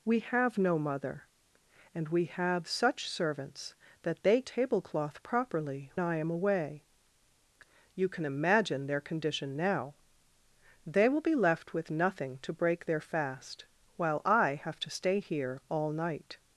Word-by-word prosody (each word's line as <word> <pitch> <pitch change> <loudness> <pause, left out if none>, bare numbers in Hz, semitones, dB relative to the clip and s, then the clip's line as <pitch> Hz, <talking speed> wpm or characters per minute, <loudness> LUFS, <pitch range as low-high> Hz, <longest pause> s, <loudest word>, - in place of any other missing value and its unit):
We 230 0 +3
have 245 0 +1
no 180 -4 +4
mother, 140 -2 -4 0.7
and 160 -2 -5
we 175 +1 +2
have 180 0 -1
such 245 +4 +2
servants 150 -6 -4 0.3
that 165 -2 -3
they 220 +7 +6
tablecloth 185 - -2
properly 155 - -2
I 170 -2 +1
am 155 +1 -2
away. 170 -5 0 1.1
You 190 0 +1
can 175 -3 -6
imagine 150 +1 +3
their 145 0 -1
condition 150 -3 -3
now! 165 -5 0 0.9
They 200 +8 +6
will 295 +4 +2
be 330 -1 +2
left 170 - +2
with 165 0 -4
nothing 155 -5 -1
to - - -5
break 170 +1 0
their 160 -2 0
fast, 140 -5 -5 0.3
while 155 -3 0
I 215 -9 +6
have 155 +2 -8
to 160 - -3
stay 185 +6 +1
here 140 -9 -4
all 155 -1 -1
night. 160 -1 -5
165 Hz, 145 wpm, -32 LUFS, 150-190 Hz, 1.1 s, they